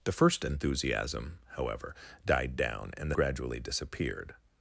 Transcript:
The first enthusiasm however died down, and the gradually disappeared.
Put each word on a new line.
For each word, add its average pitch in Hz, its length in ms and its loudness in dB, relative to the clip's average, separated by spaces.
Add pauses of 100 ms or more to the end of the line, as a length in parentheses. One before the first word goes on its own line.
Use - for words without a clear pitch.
The - 80 2
first - 320 6
enthusiasm 65 960 0 (160)
however 60 400 -4 (280)
died 64 320 2
down, 55 400 -2
and 76 140 -4
the 73 60 2
gradually 64 480 2
disappeared. - 760 -4 (260)